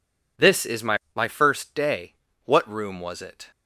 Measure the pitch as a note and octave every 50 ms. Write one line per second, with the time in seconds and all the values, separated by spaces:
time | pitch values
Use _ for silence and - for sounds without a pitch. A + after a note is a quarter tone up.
0 | _ _ _ _ _ _ _ _ D3 F#3+ F3+ - - - A#2 A2+ A2+ A2+ G#2+ G#2
1 | _ _ _ G#2+ A2+ A#2 - - D3+ C#3+ C3 - - _ _ D3 C#3+ D3 B2+ F2+
2 | F2 - _ _ _ _ _ _ _ - C3+ E3 - A2 G#2+ G#2+ G#2 G2+ F#2+ F2+
3 | F2 F2 F2 - F#2 F2+ - _ - - _ _ _